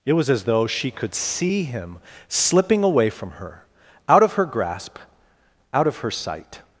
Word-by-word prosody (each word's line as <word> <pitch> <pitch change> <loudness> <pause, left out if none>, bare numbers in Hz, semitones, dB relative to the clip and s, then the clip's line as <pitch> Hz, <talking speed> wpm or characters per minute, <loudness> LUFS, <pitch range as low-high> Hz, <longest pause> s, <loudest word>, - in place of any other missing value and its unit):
It 145 - +2
was 160 -3 +1
as 125 -7 +1
though 115 +1 +1
she 115 +4 -3
could 115 -1 -8
see 185 +3 -1
him 105 - -10 0.3
slipping 190 +4 +3
away 180 - +3
from 105 - -12
her, - - -16 0.4
out 210 - +8
of 215 - +2
her 195 -1 +1
grasp, 110 - -6 0.8
out - - +2
of - - -2
her - - -6
sight. - - -9
135 Hz, 175 wpm, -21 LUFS, 115-185 Hz, 0.8 s, out